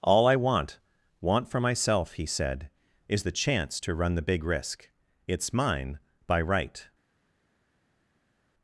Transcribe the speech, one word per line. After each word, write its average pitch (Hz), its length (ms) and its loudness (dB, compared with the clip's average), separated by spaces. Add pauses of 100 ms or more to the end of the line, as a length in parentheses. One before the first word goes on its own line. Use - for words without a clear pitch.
"All 107 240 6
I 131 80 6
want 120 440 0 (420)
want 101 260 2
for 131 120 -2
myself," 117 540 0
he 80 120 -6
said, 71 460 -4 (360)
"is 104 140 0
the 175 100 -4
chance 113 500 -2
to 90 120 -4
run 87 220 0
the 82 80 -2
big 87 200 0
risk. - 460 -6 (380)
It's - 260 -4
mine 71 460 -2 (260)
by 85 160 2
right." 85 480 -4 (1700)